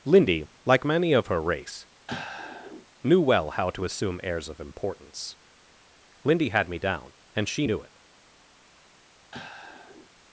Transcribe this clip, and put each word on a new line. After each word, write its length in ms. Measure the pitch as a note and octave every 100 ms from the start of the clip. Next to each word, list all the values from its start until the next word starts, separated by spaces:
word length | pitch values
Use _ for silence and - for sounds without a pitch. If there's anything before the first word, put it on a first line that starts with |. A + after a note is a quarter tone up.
Lindy, 440 | C3+ F#3+ C3 E2 D2+ -
like 180 | A#2+ C3
many 300 | D3 D#3+ F3
of 140 | C3 -
her 120 | F2+
race, 460 | D#2+ D2+ - - - _ - - - - - - - - - _
knew 160 | B2 F#3
well 320 | C#3 G#2+ D2+
how 180 | - F#2
to 140 | -
assume 360 | F2+ - G2+ F2+
airs 260 | F#2+ E2+ D#2+
of 120 | D2+
importance. 760 | D2 - G2+ F2 C2+ - - - _ _ _ _ _ _ _ _
Lindy 260 | B2+ E3 C3+
had 200 | G#2 F2+
me 80 | E2+
down, 360 | F#2+ E2+ B1+ _ _ -
and 120 | G#2+
she 180 | -
knew 200 | C#3 G2
it. 180 | - _ _ _ _ _ _ _ _ _ _ _ _ _ _ - - - - - - - - _ _